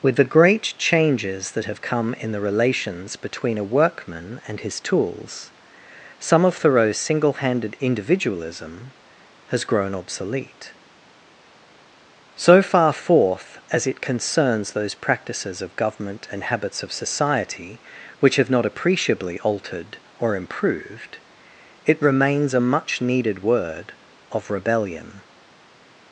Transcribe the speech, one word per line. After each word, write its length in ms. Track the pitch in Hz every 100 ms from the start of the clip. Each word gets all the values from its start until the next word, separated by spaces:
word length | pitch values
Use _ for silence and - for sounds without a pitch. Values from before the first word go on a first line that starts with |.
With 160 | 135 127
the 80 |
great 520 | 123 156 175 220 - -
changes 720 | - 170 156 123 98 95 92
that 140 | - 101
have 180 | 104
come 320 | - 120 113 117
in 100 | 113
the 100 | 104
relations 760 | 101 104 123 123 - 87 98 -
between 420 | 104 - 123 107
a 60 |
workman 760 | 101 127 165 - - 82 87 123 -
and 140 | 107
his 200 | 104 -
tools, 720 | - 180 95 - - - - - - - - - - -
some 260 | - 165 185
of 80 |
Thoreau's 440 | - 160 127 110 104
single 360 | - 156 147
handed 420 | - 131 123 107 -
individualism 1120 | 131 117 101 190 127 92 82 82 80 87 127 - - - - - -
has 160 | -
grown 320 | - 110 98 95
obsolete. 760 | 90 - 98 135 127 - - - - - - - - _ - - - - - _ - - - -
So 260 | - 180
far 300 | 190 180 160
forth 680 | 139 - 165 95 92 - - -
as 160 | 123 131
it 120 | -
concerns 760 | - 123 - - 135 110 101
those 200 | 110 104
practices 680 | - - 123 - - 101 92
of 140 | 92 -
government 520 | 110 - 101 101 -
and 140 | 101
habits 400 | - 117 101 -
of 80 | 98
society 880 | - - - 147 135 92 - 87 113 - - - -
which 160 | 139 -
have 160 | 123
not 140 | 127 107
appreciably 720 | - 170 185 - 107 92 87
altered 580 | 107 104 - 90 92 - - -
or 160 | 117 98
improved, 840 | 90 - 196 85 - 110 - - - - - - - - -
it 140 | 151
remains 540 | 147 135 139 143 147
a 60 | 127
much 420 | 123 147 - -
needed 440 | 123 127 113 92
word 500 | 101 120 85 80 101 - - - -
of 180 | 113 -
rebellion. 680 | 98 104 113 101 80 82 98 - - - - - - - - -